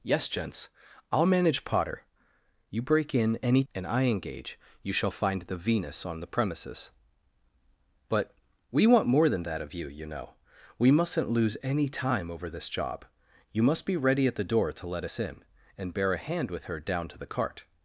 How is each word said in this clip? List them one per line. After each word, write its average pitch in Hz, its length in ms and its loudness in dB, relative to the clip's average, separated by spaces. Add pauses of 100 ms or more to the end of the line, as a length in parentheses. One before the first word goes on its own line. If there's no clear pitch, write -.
"Yes, 143 240 2
gents, - 420 -4 (420)
I'll 147 160 4
manage 180 360 2
Potter. 85 400 -2 (680)
You 110 100 -4
break 156 320 0
in 113 300 2
any 127 300 4
and - 140 -6
I 120 180 0
engage 101 540 -4 (240)
you 95 100 -4
shall - 160 0
find 95 320 -2
the 92 160 -6
Venus 90 480 0
on 82 140 -6
the 82 80 -8
premises." - 640 -4 (1160)
"But - 280 -2 (360)
we 151 140 4
want 226 220 6
more 143 220 4
than 95 120 0
that 80 220 -4
of 76 100 -10
you, 80 160 -6
you 76 160 -10
know. 73 300 -10 (420)
We 123 140 6
mustn't 160 400 2
lose 113 320 2
any 139 260 0
time 123 400 -2
over 85 220 -8
this 80 180 -6
job. 67 360 -4 (460)
You 110 120 2
must 135 200 4
be 190 140 0
ready 135 300 4
at 117 80 0
the 104 80 -2
door 92 280 2
to - 160 -10
let 87 180 -4
us - 160 -4
in, 87 260 -6 (320)
and 92 160 -6
bear 98 180 0
a 87 60 0
hand 143 340 -4
with 85 140 -8
her 80 160 -6
down 85 260 -2
to - 100 -14
the 85 100 -10
cart." - 360 -4 (220)